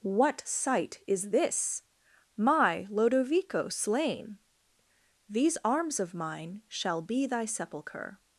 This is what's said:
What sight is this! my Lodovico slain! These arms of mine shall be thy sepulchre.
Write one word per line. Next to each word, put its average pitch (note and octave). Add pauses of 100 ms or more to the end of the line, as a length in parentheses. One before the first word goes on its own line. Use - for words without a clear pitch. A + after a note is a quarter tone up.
What G#3+
sight -
is G3
this! - (520)
my G#3+
Lodovico B3
slain! G#3+ (920)
These C4
arms D4
of F3+
mine E3
shall E3+
be A#3+
thy A#3+
sepulchre. - (180)